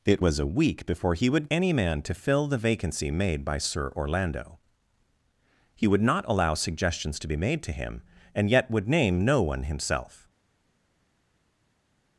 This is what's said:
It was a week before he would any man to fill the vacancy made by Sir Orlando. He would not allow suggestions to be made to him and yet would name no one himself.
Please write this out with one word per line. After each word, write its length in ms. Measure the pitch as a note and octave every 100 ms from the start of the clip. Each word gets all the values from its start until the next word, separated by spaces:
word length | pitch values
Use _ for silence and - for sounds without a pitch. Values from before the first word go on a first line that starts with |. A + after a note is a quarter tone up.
It 180 | - G2
was 180 | F2 D2
a 80 | C#2+
week 380 | G#2+ D#3+ D#2+
before 300 | - F2 F2+
he 140 | E2+ B2
would 200 | D#3 D3
any 220 | D#3+ F#3
man 280 | D3 F2+ D2+
to 120 | -
fill 320 | F#2 - C#3 D3
the 100 | C3
vacancy 540 | A2+ A2 E2+ - C#2+
made 340 | D#2+ G2 D2+
by 140 | C#2+ D2
Sir 320 | - D#2 C#2 E2
Orlando. 600 | C#2+ F2 F#2 C#2 - - _ _ _ _ _ _ _ _ _ _ _
He 120 | _ G#2+
would 140 | G2+
not 240 | A2+ E3+ -
allow 280 | G2 E2
suggestions 640 | D#2 - E2 F2+ - - D2+
to 80 | D2+
be 100 | D2+
made 260 | G2+ D#3+
to 100 | -
him 300 | - A#1 A#1 - - -
and 140 | G#2 G#2
yet 220 | B2+ -
would 180 | A2 G2
name 360 | E3 A2 F2+
no 180 | G#2+ C#3+
one 200 | E2 C2+
himself. 640 | C#2 D2 - C2+ A#1+ - _ _ _ _ _ _ _ _ _ _ _ _ _ _ _ _ _ _ _